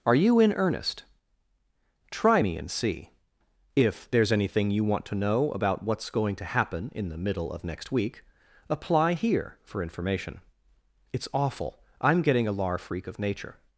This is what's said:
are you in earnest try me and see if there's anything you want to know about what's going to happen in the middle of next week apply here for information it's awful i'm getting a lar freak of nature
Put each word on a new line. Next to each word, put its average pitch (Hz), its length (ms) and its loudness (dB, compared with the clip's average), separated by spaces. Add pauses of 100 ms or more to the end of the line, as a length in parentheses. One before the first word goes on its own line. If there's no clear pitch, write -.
are 120 120 6
you 226 240 6
in 220 140 6
earnest 170 500 -2 (1040)
try 220 320 4
me 95 180 2
and - 140 -8
see - 400 -4 (640)
if 117 360 2
there's 110 200 4
anything 104 400 2
you 107 140 2
want 104 220 0
to 104 100 -6
know 107 340 0
about 98 320 -2
what's 107 260 -4
going 104 280 -2
to - 80 -12
happen 107 500 -4
in 98 140 -4
the 80 80 -8
middle 90 360 -4
of 82 120 -8
next - 260 -8
week 120 320 -2 (480)
apply 160 440 2
here 180 500 -2
for 98 180 -6
information 87 580 -4 (720)
it's - 220 -6
awful 139 480 -4 (180)
i'm 165 220 4
getting 123 240 2
a 104 60 0
lar 92 260 -2
freak 92 300 -6
of 90 100 -12
nature 101 380 -4 (200)